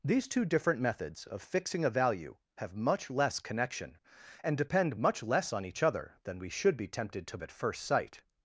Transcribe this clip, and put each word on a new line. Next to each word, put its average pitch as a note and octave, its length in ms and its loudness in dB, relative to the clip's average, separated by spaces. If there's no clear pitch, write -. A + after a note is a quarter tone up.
These A#3 240 2
two B3 180 2
different D#3 360 2
methods F#2+ 460 -2
of - 160 -8
fixing F3+ 420 0
a C3 40 6
value, G#2+ 480 0
have F#2 160 -6
much C3 380 0
less C3+ 280 0
connection, A2 600 -4
and D3+ 120 2
depend D3 380 2
much B2+ 280 0
less C3 280 0
on G2 140 -2
each F#2 180 -2
other A2 400 0
than F#2 160 -6
we F#2 80 -8
should E3+ 300 2
be G#2+ 100 -4
tempted G2+ 400 -6
to - 140 -10
at D#2 80 -10
first - 340 -4
sight. - 380 -2